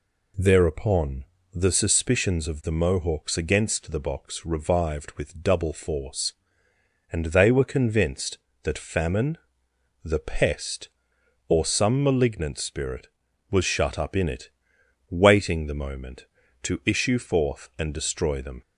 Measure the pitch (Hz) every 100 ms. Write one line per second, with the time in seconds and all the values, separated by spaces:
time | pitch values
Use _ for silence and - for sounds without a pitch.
0 | _ _ _ - 95 95 85 - 113 92
1 | 71 67 - _ _ 87 92 - 104 -
2 | - 123 - 87 80 76 - 80 85 95
3 | 87 76 - - 82 98 110 - - 78
4 | 71 67 - - 82 80 78 87 82 76
5 | - - 76 80 90 90 82 - - 73
6 | 65 - - _ _ _ _ _ _ _
7 | _ 85 80 90 101 127 131 143 120 110
8 | 78 67 - - _ _ - - - 85
9 | 82 98 139 165 _ _ _ _ _ _
10 | 82 80 - - 95 76 - - - _
11 | _ _ _ _ _ 82 76 - 104 131
12 | 143 131 127 98 76 67 - 73 67 62
13 | - _ _ _ _ 98 - - 73 -
14 | 73 98 85 64 - _ _ _ _ _
15 | _ 87 101 104 - 82 76 73 69 67
16 | 64 65 _ _ _ _ - 87 - 104
17 | - 123 - 87 71 - - - 78 78
18 | - - 82 69 69 62 _